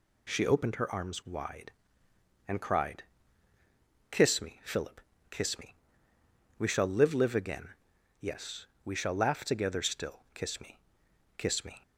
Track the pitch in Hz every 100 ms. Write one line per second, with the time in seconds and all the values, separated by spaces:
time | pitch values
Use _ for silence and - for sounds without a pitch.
0 | _ _ - - 101 143 120 - 120 98
1 | 90 87 - 85 - 76 - _ _ _
2 | _ _ _ _ - 98 - 90 73 73
3 | - _ _ _ _ _ _ _ _ _
4 | _ - 147 - 82 - - 107 76 -
5 | _ _ _ - 101 - - - _ _
6 | _ _ _ _ _ _ 110 - 95 98
7 | 151 139 127 117 92 73 - - _ _
8 | _ _ 95 - - - - _ - 98
9 | 95 92 113 147 - 107 98 92 - -
10 | 76 - _ - - - - - _ _
11 | _ _ _ - 98 - - - _